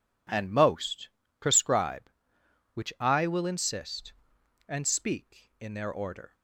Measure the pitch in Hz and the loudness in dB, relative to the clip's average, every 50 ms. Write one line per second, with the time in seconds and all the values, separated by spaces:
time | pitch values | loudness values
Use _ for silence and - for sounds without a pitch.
0 | _ _ _ _ _ - 113 104 98 92 101 135 156 127 85 - - - - - | _ _ _ _ _ -2 -2 -2 -2 2 4 6 6 6 4 0 -8 -10 -10 -12
1 | - - _ _ _ _ _ _ - 147 - - - - 131 110 90 71 67 67 | -12 -20 _ _ _ _ _ _ -2 4 4 4 4 4 2 2 2 0 -6 -10
2 | _ _ _ _ _ _ _ _ _ _ _ _ _ _ _ 113 110 - - _ | _ _ _ _ _ _ _ _ _ _ _ _ _ _ _ -8 -8 -8 -6 _
3 | 123 127 139 151 170 170 170 175 175 180 180 180 - - - 95 - - - - | 2 4 4 4 2 0 0 0 -2 -2 -2 -2 -2 -2 -4 -4 -8 -8 -12 -12
4 | - - - _ _ _ _ _ _ _ _ _ _ - 147 143 143 - - - | -12 -16 -20 _ _ _ _ _ _ _ _ _ _ -8 -6 -2 -2 0 -2 0
5 | _ 220 151 95 _ _ _ - _ _ _ _ 113 107 107 104 104 104 - 98 | _ -2 -2 -2 _ _ _ -20 _ _ _ _ -10 -8 -6 -4 -4 -4 -4 -4
6 | 101 92 87 - - - _ _ | -4 -4 -6 -10 -14 -18 _ _